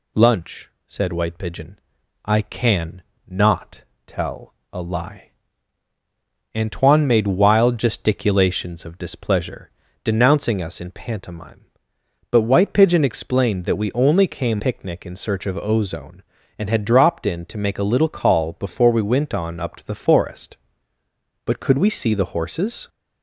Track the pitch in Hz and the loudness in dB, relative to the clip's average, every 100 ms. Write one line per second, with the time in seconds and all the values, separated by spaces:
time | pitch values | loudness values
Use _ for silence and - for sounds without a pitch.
0 | _ - 117 104 - - - _ _ - | _ 2 4 2 -6 -20 -20 _ _ -6
1 | 92 85 85 82 92 85 80 98 _ _ | -4 -2 -4 -4 -8 -8 -14 -18 _ _
2 | _ _ - 107 - - 120 95 82 90 | _ _ -2 -2 -2 -4 -2 0 -4 -12
3 | _ _ _ 92 104 92 - - _ _ | _ _ _ 2 2 2 -6 -20 _ _
4 | _ - 78 69 - _ _ 92 87 85 | _ -6 -6 -8 -16 _ _ -10 -6 -6
5 | 82 104 _ _ _ _ _ _ _ _ | -8 -14 _ _ _ _ _ _ _ _
6 | _ _ _ _ _ 110 110 - 135 151 | _ _ _ _ _ -4 -4 2 4 4
7 | 143 113 101 92 101 110 120 120 120 - | 4 2 2 2 4 4 2 2 -2 0
8 | - 101 101 98 95 - 90 85 85 87 | -4 0 0 2 2 0 -8 -12 -14 -12
9 | 90 - - 92 80 - - _ _ _ | -12 -10 -2 -2 -2 -14 -20 _ _ _
10 | - 110 127 147 - 101 82 - 90 - | -2 2 4 4 0 -4 -4 -8 -12 -10
11 | - 107 - 85 85 - _ _ _ _ | -8 -8 -10 -14 -14 -20 _ _ _ _
12 | _ _ _ 120 113 135 196 - 196 175 | _ _ _ 2 4 2 4 4 4 4
13 | 139 - - 127 123 95 90 90 107 120 | 0 -2 -2 0 0 0 -2 -2 -2 2
14 | 135 175 190 - 123 107 131 - 95 85 | 2 4 0 0 -2 0 -2 -4 -8 -8
15 | 92 90 - 98 101 90 101 113 98 82 | -10 -8 -4 -4 -4 -4 0 0 0 -6
16 | 71 - _ _ _ - 98 113 104 123 | -12 -20 _ _ _ -10 -2 -2 2 4
17 | 143 - 101 87 85 104 101 98 101 123 | 4 2 -6 -4 -8 -4 -4 -2 -2 0
18 | 156 - 113 87 80 - 98 - 120 117 | 0 0 2 2 0 -6 -12 2 2 2
19 | 101 127 151 98 82 82 87 - - 104 | 0 -2 -2 -4 -6 -6 -8 -8 -12 -4
20 | - 147 - - - - _ _ _ _ | 2 2 2 -10 -18 -20 _ _ _ _
21 | _ _ _ _ - 120 - 135 208 - | _ _ _ _ -6 -4 0 2 2 0
22 | 117 104 92 85 82 - 214 - - _ | 0 0 0 -2 -4 -4 -4 -6 -14 _
23 | _ _ | _ _